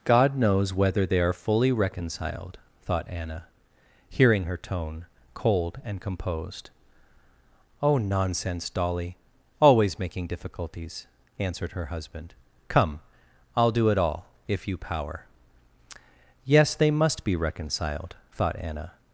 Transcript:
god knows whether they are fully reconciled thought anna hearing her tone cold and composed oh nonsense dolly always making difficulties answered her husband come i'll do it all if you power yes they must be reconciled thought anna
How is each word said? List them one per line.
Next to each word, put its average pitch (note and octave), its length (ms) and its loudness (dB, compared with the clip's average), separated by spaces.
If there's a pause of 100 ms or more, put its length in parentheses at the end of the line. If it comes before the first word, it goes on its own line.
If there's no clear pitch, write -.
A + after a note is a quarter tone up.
god C3 320 6
knows G2 380 2
whether F#2+ 320 2
they F2+ 140 2
are F2 140 2
fully A#2 380 0
reconciled F2 840 -4 (280)
thought E2+ 220 -2
anna E2 380 -8 (640)
hearing A2 360 4
her E2+ 120 -4
tone E2 480 -6 (280)
cold F2+ 500 0
and G2+ 160 -8
composed F2 720 -6 (1120)
oh D3 160 2
nonsense F#2+ 720 -2
dolly F2 480 -4 (440)
always A#2 380 6
making F2+ 280 -6
difficulties E2+ 760 -8 (320)
answered F#2 340 -4
her E2+ 140 -6
husband D#2+ 480 -10 (340)
come D#2+ 340 2 (540)
i'll A#2 160 4
do A2+ 180 4
it G2 80 2
all E2 340 -2 (160)
if G2+ 200 -4
you F#2 100 -4
power D#2 480 -8 (1200)
yes D3 300 6
they D3+ 160 4
must D#3 320 0
be F#2+ 120 2
reconciled D#2 800 -4 (160)
thought - 260 -2
anna D#2+ 360 -8 (200)